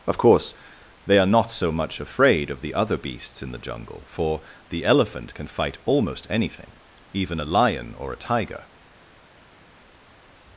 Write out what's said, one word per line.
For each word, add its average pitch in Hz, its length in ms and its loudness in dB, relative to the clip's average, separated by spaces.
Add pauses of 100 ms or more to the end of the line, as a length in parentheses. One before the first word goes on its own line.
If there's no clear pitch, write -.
Of 87 100 0
course 104 360 6 (520)
they 98 120 6
are 95 80 6
not 113 260 4
so 85 200 0
much 80 280 -4
afraid 80 500 2
of 67 120 -8
the 73 120 -6
other 104 240 0
beasts - 440 -10
in 65 100 -10
the 60 60 -10
jungle, 58 480 -12
for 78 360 -2 (280)
the 82 160 -4
elephant 98 480 2
can 76 140 -10
fight 73 380 -4
almost 117 440 0
anything, - 440 -4 (400)
even 85 260 -2
a 76 60 -4
lion 76 520 0
or 65 160 -8
a - 40 -10
tiger. - 480 -4 (1900)